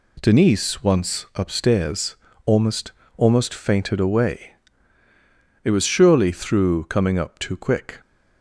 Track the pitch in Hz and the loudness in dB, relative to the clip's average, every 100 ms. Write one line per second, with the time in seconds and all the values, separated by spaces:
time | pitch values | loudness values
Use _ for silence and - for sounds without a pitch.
0 | _ - - 160 185 101 - - 101 95 | _ -2 2 6 4 2 -4 -4 0 0
1 | 87 - - - 95 - 123 110 80 - | -2 -10 -10 -10 -8 -4 0 0 -2 -6
2 | - - _ _ - 107 110 - - _ | -10 -12 _ _ 0 2 2 -4 -12 _
3 | _ - 113 120 120 - - 98 - 98 | _ 0 2 2 -2 -8 -2 -2 -2 -2
4 | 95 107 117 - - _ _ _ _ _ | -2 0 -2 -6 -16 _ _ _ _ _
5 | _ _ _ _ _ _ - 101 - - | _ _ _ _ _ _ -2 -2 -2 4
6 | 180 151 92 87 - 107 92 85 80 104 | 4 6 2 -2 -4 0 2 0 -2 -2
7 | 95 92 78 _ - 90 - 110 - - | 0 -2 -6 _ -12 -8 -4 -4 -6 -20
8 | _ _ _ _ | _ _ _ _